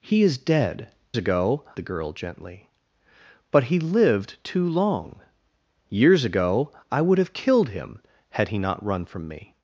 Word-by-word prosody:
"He 215 -1 +2
is 175 -10 +3
dead," 150 +3 -1 0.3
ago 95 +11 0
the - - -8
girl 75 -1 -7
gently. 90 +3 -13 0.8
"But 145 -3 +5
he 180 +7 +1
lived 160 - +2
too 180 -1 -1
long. 185 +3 -2 0.7
Years 130 - +6
ago 100 +6 0 0.2
I 145 - +1
would 185 +3 +4
have 185 -1 +1
killed 250 - +3
him 100 - -11 0.3
had - - -1
he 105 - -4
not 95 0 -3
run 95 -4 -4
from 85 -2 -12
me." 75 -1 -16
130 Hz, 155 wpm, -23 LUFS, -, 0.8 s, Years